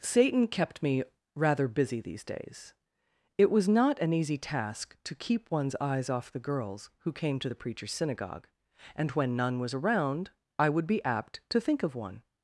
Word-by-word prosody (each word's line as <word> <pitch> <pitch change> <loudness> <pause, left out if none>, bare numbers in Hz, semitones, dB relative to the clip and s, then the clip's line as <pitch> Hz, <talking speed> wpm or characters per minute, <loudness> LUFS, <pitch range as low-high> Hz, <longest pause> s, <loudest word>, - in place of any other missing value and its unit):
Satan 245 -1 +6
kept 185 -8 -2
me 135 -4 +2 0.3
rather 145 -2 +3
busy 120 -1 0
these - - -10
days. - - -11 0.6
It 200 0 +8
was 210 -2 +5
not 255 +6 +6
an 165 0 +2
easy 155 -2 +1
task 120 -6 -5
to - - -7
keep 235 -3 -2
one's 140 -4 0
eyes 135 -2 -1
off 125 -2 -3
the 135 - -7
girls 120 -7 -5
who 165 -3 -4
came 150 -5 -1
to 135 0 -4
the 120 - -10
Preacher's 110 -4 -7
Synagogue, 145 - -4 0.5
and 150 -2 -1
when 130 -4 +1
none 125 0 0
was 125 +2 -3
around 160 - +1 0.3
I 150 0 +6
would 160 +2 +1
be 215 0 +1
apt - - -2
to 235 - +4
think 285 0 0
of 155 -8 -1
one. 110 0 -9
145 Hz, 190 wpm, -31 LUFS, 125-180 Hz, 0.6 s, It